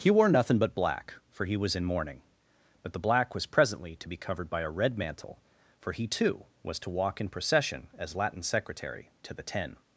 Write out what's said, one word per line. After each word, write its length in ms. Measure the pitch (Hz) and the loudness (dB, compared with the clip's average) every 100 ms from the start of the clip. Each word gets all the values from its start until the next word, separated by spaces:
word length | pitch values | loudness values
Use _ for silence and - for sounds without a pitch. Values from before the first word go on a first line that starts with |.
He 80 | 185 | 8
wore 200 | 208 214 | 8 8
nothing 280 | 131 120 117 | 6 6 4
but 160 | 107 | 4
black, 400 | - 87 69 - - _ | 2 0 0 -8 -20 _
for 160 | - | -6
he 100 | 95 | -2
was 200 | 104 98 | 0 0
in 100 | 92 | 0
mourning; 380 | 90 87 73 65 _ _ _ _ _ _ | 0 -2 -4 -10 _ _ _ _ _ _
but 120 | - | -10
the 120 | - 104 | -4 2
black 280 | 123 123 | 2 0
was 120 | 95 - | -4 0
presently 500 | - 135 104 87 82 | 4 4 2 -10 -12
to 120 | 82 | -10
be 80 | 87 | -8
covered 320 | - 90 82 | -6 -6 -4
by 140 | 82 | -4
a 80 | 80 | -4
red 280 | 80 123 113 | 0 0 0
mantle, 440 | 82 73 50 - _ _ _ _ | -6 -6 -14 -18 _ _ _ _
for 140 | - | -8
he 160 | 101 113 | -6 -6
too 380 | - - 98 - _ | 0 0 0 -12 _
was 160 | - 87 | -10 -8
to 100 | - | -6
walk 300 | 90 95 - | -2 -2 -2
in 80 | 104 | -6
procession 600 | 92 - 156 135 67 - - | -4 0 0 0 -8 -14 -12
as 180 | 82 | -8
Latin 300 | 85 104 92 | -4 -4 -4
Secretary 680 | 87 110 - 82 69 55 - _ | -4 -4 -4 -10 -10 -10 -16 _
to 100 | - | -14
the 80 | - | -12
Ten. 360 | - 104 80 - _ | -6 -6 -6 -12 _